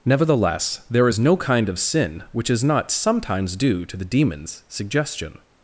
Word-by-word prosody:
Nevertheless 135 - +1
there 120 +1 +4
is 115 -3 +1
no 160 +11 +5
kind 120 - +1
of 90 -1 -5
sin 90 - 0
which 115 +1 -3
is 120 0 +1
not 150 +1 +1
sometimes 95 - -1
due 95 -6 0
to - - -12
the 95 - -8
demons' 90 - -2
suggestion. 150 +9 -4
120 Hz, 170 wpm, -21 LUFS, 95-145 Hz, -, no